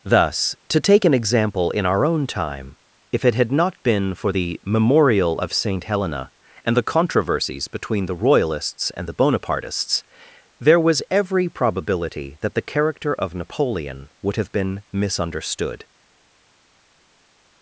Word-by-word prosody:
Thus, - - +3
to 155 - +3
take 200 0 +6
an 175 -5 +5
example 110 -6 +1
in 105 - -1
our 95 +8 +3
own 155 -2 +1
time, 70 - -6 0.3
if - - -2
it 125 -3 +5
had 125 0 +1
not 170 +6 +2
been 100 -6 +1
for 100 - -2
the 90 -3 -2
"Memorial 110 - +4
of - - -4
Saint 95 -2 -1
Helena," 90 -11 -3 0.3
and 115 +1 0
the 120 - +1
controversies 160 - 0
between 100 -3 -4
the 90 0 -5
Royalists - - +1
and - - -9
the - - -9
Bonapartists, - - 0 0.6
there 155 +7 +7
was 165 -2 +3
every 190 -2 +1
probability 70 - -3
that - - -3
the - - -3
character 150 0 -1
of 90 - -5
Napoleon 80 - -5
would 100 +1 -2
have 110 -4 -3
been 95 0 -3
misunderstood. 95 -4 -3
105 Hz, 145 wpm, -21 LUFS, 90-145 Hz, 0.6 s, there